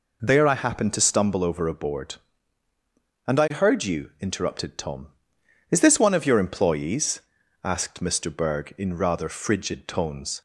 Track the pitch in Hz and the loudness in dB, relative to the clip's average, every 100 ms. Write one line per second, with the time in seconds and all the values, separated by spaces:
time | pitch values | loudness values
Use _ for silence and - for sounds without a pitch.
0 | _ _ 113 139 151 127 123 104 107 - | _ _ 2 4 4 2 -2 -2 -2 0
1 | - 110 104 95 87 85 82 78 73 71 | 2 2 2 0 -2 0 -4 -4 -6 -6
2 | 67 - _ _ _ _ _ _ _ _ | -8 -14 _ _ _ _ _ _ _ _
3 | _ _ - 135 156 147 202 240 101 78 | _ _ 0 2 2 4 2 2 0 -4
4 | 67 _ 98 - 87 - 80 - - 67 | -6 _ -8 -2 -4 -4 -10 -8 -10 -10
5 | 73 _ _ _ _ _ _ 170 311 302 | -14 _ _ _ _ _ _ 4 6 6
6 | 208 180 139 113 90 - 92 76 76 127 | 4 4 4 4 2 2 2 2 -2 -2
7 | - - _ _ _ _ 95 90 - - | -4 -6 _ _ _ _ -4 -4 -6 -4
8 | 87 - 85 73 80 73 73 - 98 85 | -4 -2 -6 -2 -2 -2 -6 -6 -6 0
9 | 92 82 78 - - 101 - - - - | 0 0 -4 -6 -2 -2 -2 -10 -4 -2
10 | 80 71 69 - | -2 -6 -10 -10